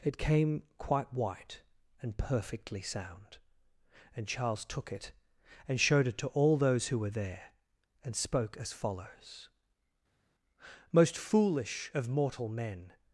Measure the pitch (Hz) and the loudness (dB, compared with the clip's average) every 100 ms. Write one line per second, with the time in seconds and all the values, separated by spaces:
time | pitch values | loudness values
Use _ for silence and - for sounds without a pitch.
0 | 147 - 147 156 156 151 - _ - 139 | -2 0 4 6 6 0 -6 _ 0 0
1 | - 127 107 92 - - _ _ _ _ | 0 -2 -2 -4 -14 -18 _ _ _ _
2 | 120 104 - 127 - - - 101 - 107 | -8 -4 0 0 -2 -10 -8 -8 -6 -8
3 | 87 90 104 - _ _ _ _ _ - | -8 -14 -18 -20 _ _ _ _ _ -20
4 | - - 107 - 120 107 - - - 120 | -16 -10 -8 -2 -2 -2 -4 -8 -6 -10
5 | - - _ _ _ - - 131 - 143 | -10 -18 _ _ _ -18 -4 0 4 6
6 | 127 107 139 117 147 151 135 127 - 123 | 4 -2 -4 4 6 6 4 4 2 -2
7 | 104 107 98 90 - _ _ _ _ _ | 0 -2 -4 -8 -16 _ _ _ _ _
8 | 131 110 - 139 110 - 107 - 107 92 | -8 -6 -2 0 -2 -6 -12 -4 -4 -4
9 | 92 - - - - _ _ _ _ _ | -10 -18 -20 -20 -20 _ _ _ _ _
10 | _ _ _ _ _ _ - - _ 165 | _ _ _ _ _ _ -20 -20 _ 6
11 | 165 - - 214 208 147 107 - - 151 | 6 2 2 4 4 2 -2 -8 -6 -4
12 | 120 139 139 127 117 113 117 92 90 - | -2 0 0 -2 -6 -4 -6 -8 -14 -20
13 | _ | _